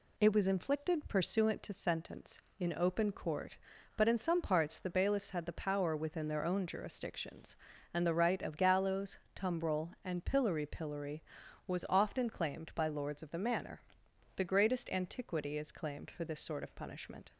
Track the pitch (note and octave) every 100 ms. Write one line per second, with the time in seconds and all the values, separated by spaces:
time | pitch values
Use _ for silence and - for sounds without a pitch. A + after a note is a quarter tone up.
0 | _ - G#3 G#3 F#3+ F#3+ - C#4+ - E4+
1 | - G3 - - A3 - - F#3+ - E3
2 | - - - - _ _ F3 E3 F3+ F3+
3 | G#3+ - F3 D3 - - - - - -
4 | G#3+ A#3 - F4 - F3+ D3+ - F3 F#3
5 | G3 G#3 - F3+ D#3+ - - G3+ F3 D#3
6 | D#3 E3 D3+ D3+ E3+ G3 F3+ - - -
7 | - - - - - - - - - F3
8 | F3 E3 E3+ F#3+ E3+ D3+ F#3 F#3+ F#3+ F#3+
9 | G3 - _ - F#3+ E3+ D#3+ D3+ E3 -
10 | F#3+ F3+ - C#4 B3 D#3 D3+ - D#3 D3
11 | C#3+ D#3 - - - - - F3+ - F#3+
12 | G#3 - A#3+ - D#3 D3 D#3+ - D#3+ D3
13 | C#3+ D3 D3 E3+ A3 G#3 - - - -
14 | _ _ - - F3+ F#3+ A3 B3 - F#3
15 | F3+ - - D#3 C#3+ D3+ D3+ - D#3 C#3+
16 | D3+ - D#3+ D3+ - D3 C#3+ - D3 D#3
17 | - - -